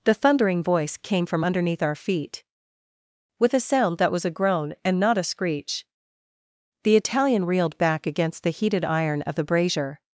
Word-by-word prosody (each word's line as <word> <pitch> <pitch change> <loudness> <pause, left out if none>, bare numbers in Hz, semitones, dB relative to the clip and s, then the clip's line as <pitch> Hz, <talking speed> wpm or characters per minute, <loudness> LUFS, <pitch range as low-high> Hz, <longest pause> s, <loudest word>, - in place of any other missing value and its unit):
The 220 - +5
thundering 220 -9 +3
voice 165 -3 0
came 180 -4 -2
from 170 -2 -1
underneath 175 -2 -1
our 150 -1 0
feet. 185 - -5 0.9
With 240 +3 +3
a 265 - +4
sound 240 -9 +1
that - - +2
was 175 0 -2
a 180 - 0
groan 175 -3 -1
and 185 0 +1
not 220 +1 +3
a 185 - 0
screech, 180 - -4 1.0
the 215 0 +6
Italian 240 -1 +2
reeled 175 -3 0
back 160 -3 +1
against 160 +1 -3
the 170 - +1
heated 195 +1 -1
iron 160 -2 -1
of - - -6
the 160 - -1
brazier. 155 -4 -1
175 Hz, 175 wpm, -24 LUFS, 160-210 Hz, 1.0 s, the